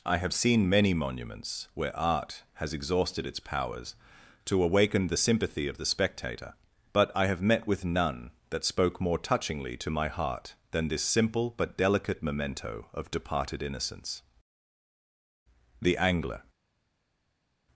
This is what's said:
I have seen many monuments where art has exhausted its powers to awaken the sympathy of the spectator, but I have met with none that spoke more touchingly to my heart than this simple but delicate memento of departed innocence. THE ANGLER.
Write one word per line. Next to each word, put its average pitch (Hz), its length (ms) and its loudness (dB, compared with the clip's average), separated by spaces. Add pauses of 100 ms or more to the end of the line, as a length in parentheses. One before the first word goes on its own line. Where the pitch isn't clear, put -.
I 87 120 2
have 87 160 -2
seen 113 360 4
many 98 260 6
monuments 64 800 -6
where 78 200 -4
art 80 460 -2 (140)
has 78 180 -4
exhausted 80 540 0
its - 120 -8
powers 60 560 -6 (500)
to 95 180 4
awaken 98 440 4
the 80 100 0
sympathy 101 520 0
of 67 80 -6
the - 80 -10
spectator, - 720 -4 (400)
but 101 200 4
I 95 120 4
have 92 160 0
met 107 260 4
with 98 160 0
none 80 460 0 (180)
that - 160 -4
spoke - 380 0
more 85 160 2
touchingly 69 580 -2
to - 140 -6
my 76 180 0
heart 71 460 -6 (180)
than 82 160 0
this 76 140 -2
simple 117 540 2
but 82 200 -4
delicate 98 460 2
memento 69 720 -4
of - 160 -8
departed 71 520 -4
innocence. - 600 -8 (1600)
THE 90 160 2
ANGLER. 78 460 0 (1300)